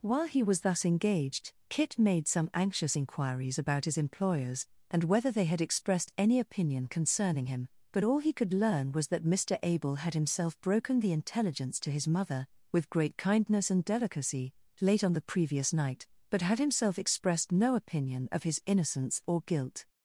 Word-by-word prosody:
While 250 Hz, +9 st, +1 dB
he 275 Hz, -5 st, +1 dB
was 200 Hz, -6 st, +2 dB
thus 185 Hz, -3 st, +1 dB
engaged, 170 Hz, -5 st, 0 dB, 0.2 s
Kit 295 Hz, -4 st, -1 dB
made 185 Hz, -8 st, +4 dB
some 165 Hz, -2 st, +2 dB
anxious 175 Hz, -5 st, +1 dB
inquiries 130 Hz, -2 st, -3 dB
about 145 Hz, -2 st, 0 dB
his 160 Hz, -1 st, -1 dB
employers, 145 Hz, -5 st, -2 dB, 0.2 s
and 170 Hz, -1 st, +1 dB
whether 220 Hz, +10 st, +3 dB
they 215 Hz, -5 st, +1 dB
had 170 Hz, +1 st, 0 dB
expressed 175 Hz, +2 st, 0 dB
any 225 Hz, +6 st, +4 dB
opinion 150 Hz, -, -2 dB
concerning 160 Hz, -, +1 dB
him; 125 Hz, -1 st, -5 dB, 0.2 s
but 200 Hz, +1 st, +1 dB
all 255 Hz, +6 st, +4 dB
he 310 Hz, +1 st, 0 dB
could 220 Hz, -7 st, -1 dB
learn 190 Hz, -10 st, +1 dB
was 155 Hz, -1 st, -1 dB
that 170 Hz, -1 st, -2 dB
Mister 180 Hz, +4 st, +1 dB
Abel 150 Hz, -5 st, 0 dB
had 165 Hz, +3 st, -4 dB
himself 155 Hz, +1 st, -1 dB
broken 225 Hz, +6 st, +1 dB
the 200 Hz, -7 st, +1 dB
intelligence 155 Hz, -, -2 dB
to 150 Hz, -, -4 dB
his 145 Hz, +2 st, -1 dB
mother, 160 Hz, -7 st, -1 dB, 0.3 s
with 170 Hz, -5 st, +1 dB
great 155 Hz, -3 st, 0 dB
kindness 205 Hz, 0 st, +2 dB
and 180 Hz, -3 st, +2 dB
delicacy, 150 Hz, -, -2 dB, 0.3 s
late 205 Hz, +3 st, +4 dB
on 185 Hz, -3 st, +3 dB
the 160 Hz, -, -4 dB
previous 145 Hz, -6 st, 0 dB
night, 140 Hz, -5 st, -2 dB, 0.2 s
but 200 Hz, -3 st, 0 dB
had 220 Hz, +8 st, +2 dB
himself 235 Hz, -9 st, +2 dB
expressed 180 Hz, -2 st, +1 dB
no 225 Hz, +8 st, +4 dB
opinion 135 Hz, -, -3 dB
of -, -, -2 dB
his 160 Hz, -2 st, -1 dB
innocence 155 Hz, -9 st, +1 dB
or 170 Hz, -2 st, -1 dB
guilt. 145 Hz, -8 st, -3 dB
170 Hz, 180 wpm, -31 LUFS, 145-200 Hz, 0.3 s, made